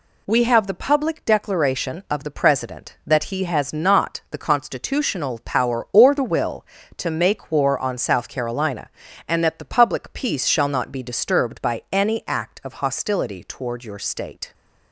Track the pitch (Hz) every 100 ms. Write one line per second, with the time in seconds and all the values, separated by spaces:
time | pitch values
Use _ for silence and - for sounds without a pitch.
0 | _ _ - 233 233 233 196 185 - 285
1 | 302 311 - 214 - 185 143 135 - 151
2 | - 147 147 - 170 139 113 80 - -
3 | - 156 - 185 175 170 139 151 175 196
4 | - - _ 139 - 147 - 135 - 277
5 | 285 190 143 117 - 139 123 117 - 196
6 | 254 285 240 160 101 71 _ - - -
7 | 175 160 180 214 - 156 139 139 131 123
8 | - 131 - - 117 123 151 123 - _
9 | - - - 165 165 - 139 - 226 160
10 | - - 247 143 - - 143 143 - 139
11 | 127 117 - 180 120 120 127 117 _ 196
12 | 202 220 - 131 107 - 135 - 135 -
13 | - 202 123 95 - - 123 120 120 101
14 | - - 87 69 - _ _ _ _